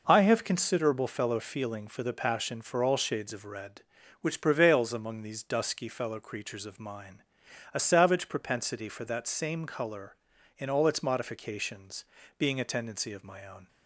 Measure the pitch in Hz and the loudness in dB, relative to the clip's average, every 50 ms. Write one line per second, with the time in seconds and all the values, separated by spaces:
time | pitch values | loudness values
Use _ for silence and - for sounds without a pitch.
0 | _ - 165 208 196 208 226 - - - 185 170 - - 185 170 156 151 135 127 | _ 8 8 8 10 8 6 6 4 0 0 0 2 0 2 4 4 4 4 4
1 | 131 117 - - 127 120 120 113 - - - 143 131 117 113 107 104 107 - - | -2 -2 0 0 0 2 2 0 -2 -4 -4 -4 -2 -2 -4 -6 -8 -10 -8 -4
2 | 120 123 113 - - 120 113 113 - - 123 113 110 - - 123 123 131 135 131 | -4 -4 -4 0 0 0 0 0 -4 -6 -6 -8 -10 -6 -2 0 2 2 2 2
3 | - - 127 107 104 104 110 101 101 101 104 98 98 101 101 - _ _ _ _ | 0 -2 -2 -4 -4 -8 -12 -12 -12 -12 -12 -12 -12 -14 -16 -20 _ _ _ _
4 | - - - _ - 160 - - - 156 147 151 170 170 156 131 117 110 120 113 | -20 -20 -20 _ -4 -4 -4 0 2 2 6 8 8 8 8 6 4 0 -2 -6
5 | 110 113 113 110 107 107 110 110 - _ 123 117 110 - - - 120 110 - - | -6 -6 -8 -8 -10 -10 -10 -12 -6 _ -2 -2 -2 -2 -6 -6 -8 -10 -6 -6
6 | 127 113 110 107 - - - 107 104 - - 101 98 107 98 - 110 104 101 101 | -6 -4 -4 -8 -10 -10 -10 -10 -10 -10 -12 -10 -12 -12 -12 -12 -12 -12 -12 -12
7 | 101 95 95 - _ _ _ _ _ - - - - - - 143 - - 180 170 | -14 -18 -20 -20 _ _ _ _ _ -20 -20 -20 -20 -8 -6 -4 0 4 6 6
8 | 175 180 180 180 - - - 147 - - 131 120 - - - 110 110 104 - - | 8 6 4 0 -2 -6 -6 -6 -4 -2 -4 -4 -2 -6 -6 -6 -8 -10 -8 -10
9 | 120 110 117 120 - - - - 165 156 165 165 160 143 - - 123 110 107 101 | -6 -6 -6 -6 -4 -6 -6 -6 -4 -4 -4 -6 -8 -8 -6 -6 -6 -6 -6 -10
10 | 98 98 - _ _ _ _ _ _ _ _ - 139 135 135 143 156 160 - - | -12 -16 -18 _ _ _ _ _ _ _ _ -8 -4 0 2 4 4 4 4 2
11 | - 135 127 127 120 - 120 - - - 107 101 - - 117 98 98 95 - - | 0 0 0 0 -2 -6 -8 -8 -8 -8 -6 -6 -6 -8 -8 -12 -16 -16 -16 -16
12 | - _ _ - - - _ _ 151 139 135 131 120 - - 120 117 113 104 - | -16 _ _ -20 -20 -20 _ _ 0 0 0 -2 -4 -2 -4 -4 -4 -6 -8 -8
13 | - 110 104 98 98 98 92 98 98 98 95 95 95 _ _ _ _ | -8 -8 -8 -10 -12 -14 -16 -16 -16 -16 -16 -18 -20 _ _ _ _